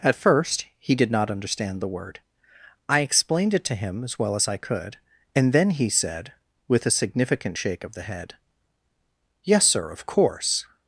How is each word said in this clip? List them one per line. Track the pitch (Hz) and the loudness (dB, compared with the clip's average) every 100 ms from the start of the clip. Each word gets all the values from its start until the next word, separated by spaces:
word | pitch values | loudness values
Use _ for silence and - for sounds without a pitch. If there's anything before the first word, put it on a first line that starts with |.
At | - | 2
first | - 202 147 165 - - _ | 4 4 4 2 -6 -8 _
he | - | -2
did | 127 117 | 2 2
not | 113 107 | 2 -2
understand | 98 101 - 101 95 | -4 -6 -6 -6 -6
the | 98 | -6
word. | 92 95 - _ _ _ - - _ - | -8 -10 -16 _ _ _ -20 -20 _ -2
I | 143 | 0
explained | 143 - - 165 208 | 2 0 0 0 2
it | 202 | 0
to | - | -2
him | 107 101 98 | -4 -4 -6
as | 123 - | -8 -4
well | 107 | -2
as | 101 - | 0 -2
I | 101 | -4
could, | - 107 87 - _ _ _ | -4 -6 -6 -16 _ _ _
and | 139 131 | 2 4
then | 143 196 | 4 4
he | 151 113 | 2 0
said, | - 87 82 - _ _ _ - | 0 -2 -6 -12 _ _ _ 0
with | 120 | 2
a | 120 | 2
significant | - 98 120 127 - 104 85 | 0 0 0 0 0 -4 -4
shake | 104 90 | -6 -6
of | - | -10
the | 98 87 | -12 -10
head: | 90 85 - _ _ _ _ _ _ _ _ _ _ | -10 -12 -18 _ _ _ _ _ _ _ _ _ _
"Yes, | - 208 - | 2 4 4
sir, | 101 80 | 2 -4
of | 80 - | -12 -2
course! | - 175 80 - - - _ | 2 2 2 -4 -4 -8 _